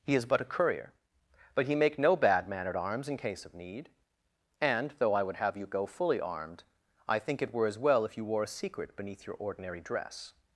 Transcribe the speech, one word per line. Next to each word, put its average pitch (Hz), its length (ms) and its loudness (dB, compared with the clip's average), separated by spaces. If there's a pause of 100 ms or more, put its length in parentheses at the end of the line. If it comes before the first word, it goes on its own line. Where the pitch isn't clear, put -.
He 143 120 4
is 123 100 2
but 123 160 2
a 123 40 -6
courier, 127 480 -2 (600)
but 131 140 2
he 147 80 2
make 151 240 4
no 156 160 6
bad 98 320 4
man 95 200 -4
at 90 80 -2
arms 104 320 -2
in 143 100 -4
case 101 280 -6
of - 80 -16
need; 90 360 -12 (680)
and, 139 400 2
though 110 140 4
I 101 100 4
would 95 140 -4
have 101 180 0
you 98 100 -6
go 98 200 -2
fully 160 340 0
armed, 82 440 -8 (440)
I 110 120 2
think 139 220 -4
it 123 120 -4
were 113 140 2
as 107 100 -4
well 127 280 4
if - 120 -8
you 113 80 -6
wore 107 180 0
a 104 40 -2
secret - 480 -8
beneath 101 320 -10
your - 80 -8
ordinary 92 460 -8
dress." - 520 -8 (220)